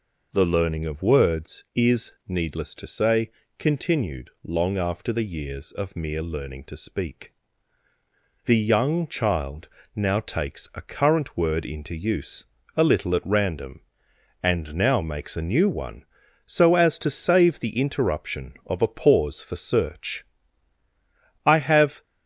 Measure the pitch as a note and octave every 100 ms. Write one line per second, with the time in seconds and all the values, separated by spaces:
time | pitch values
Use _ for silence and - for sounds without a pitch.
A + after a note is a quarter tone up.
0 | _ _ _ G2+ F2+ E2+ E2 D#2+ D#2+ D2+
1 | F#2+ C3+ F#2 D#2+ D#2+ - _ - A#2+ A#2+
2 | - _ - F2+ E2 D#2+ - - - -
3 | A2 A2+ A2+ _ _ _ D#3 D3 - D#3+
4 | F#2+ C2 B1+ _ - E2 F2+ G2 F2 F2
5 | - A2+ G#2+ E2 C#2 C#2 - - G2 -
6 | D#2+ D#2 E2 D2+ C#2 C2 - - - -
7 | E2+ - - _ _ _ _ _ _ _
8 | _ _ _ _ - A#2 G#2+ G#2+ C3+ E3+
9 | E3 - A2 E2 C#2 D2 - _ _ -
10 | G2 G2+ - F2+ C#2+ - - - - -
11 | C#3+ D#3+ C#3+ - D#2+ D#2 E2 D2+ D2 E2
12 | G#2 F2+ - - - _ _ - D#3+ G#2
13 | F#2 F2 F2+ G#2 G2 D2+ C2+ C2+ _ _
14 | _ _ _ _ F2+ F2 D2+ D#2+ A#2 B2
15 | D#2+ D2+ - - E2 A#2+ G3 F2+ B1+ A1
16 | _ _ _ _ - - E3+ F3 E3+ -
17 | D3+ - - F#3 F3 - A#2 - C#3 -
18 | G#2+ D2+ - C#2+ C2 - - F2+ A2 -
19 | D3 A2 D2 - - - - A#2+ D2+ D2
20 | - - _ _ _ _ _ _ _ _
21 | _ _ _ _ - D#3 C#3 D#3 D3 -
22 | _ _